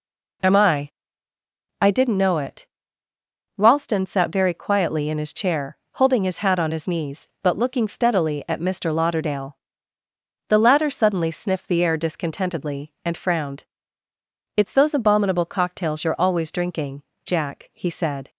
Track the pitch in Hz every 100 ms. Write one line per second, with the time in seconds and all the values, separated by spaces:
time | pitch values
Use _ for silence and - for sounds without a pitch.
0 | _ _ _ _ 185 196 208 143 143 _
1 | _ _ _ _ _ _ _ _ 202 196
2 | 254 190 190 165 139 - - _ _ _
3 | _ _ _ _ _ - 214 285 - 196
4 | 190 196 170 190 185 170 - 202 180 151
5 | 151 156 151 - 185 160 139 - _ -
6 | 262 247 185 - 202 180 160 156 - 170
7 | 147 143 - _ 185 160 247 254 214 -
8 | 240 214 160 147 - 165 175 190 165 156
9 | 165 165 151 139 139 - _ _ _ _
10 | _ _ _ _ _ 214 226 285 302 -
11 | 214 196 165 - - 185 _ 170 170 160
12 | 160 - 165 - 185 156 147 139 147 _
13 | 175 170 - 170 143 139 _ _ _ _
14 | _ _ _ _ _ - 208 262 294 294
15 | 214 208 196 175 170 - 180 - 170 156
16 | 160 - 185 175 160 - 180 170 143 139
17 | _ _ - 175 143 - - _ 175 -
18 | 156 135 135